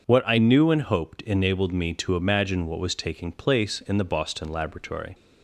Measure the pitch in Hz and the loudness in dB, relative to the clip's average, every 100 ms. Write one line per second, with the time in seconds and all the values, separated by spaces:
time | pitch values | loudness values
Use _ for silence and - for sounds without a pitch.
0 | - 127 117 117 113 131 160 156 120 98 | 6 4 6 4 6 6 4 2 0 -2
1 | 80 - - 98 95 95 95 90 82 80 | -2 -10 -2 0 2 0 0 0 -2 -4
2 | - 90 90 101 98 92 82 82 90 - | -2 0 2 0 0 -2 -2 -4 -6 -6
3 | 85 78 87 - - 131 104 - - 101 | -8 -8 -10 -4 0 0 0 -6 -2 -2
4 | 90 80 78 - 80 80 78 - - 80 | 0 -2 -4 -8 -8 -6 -6 -8 -10 -10
5 | 78 90 _ _ | -10 -16 _ _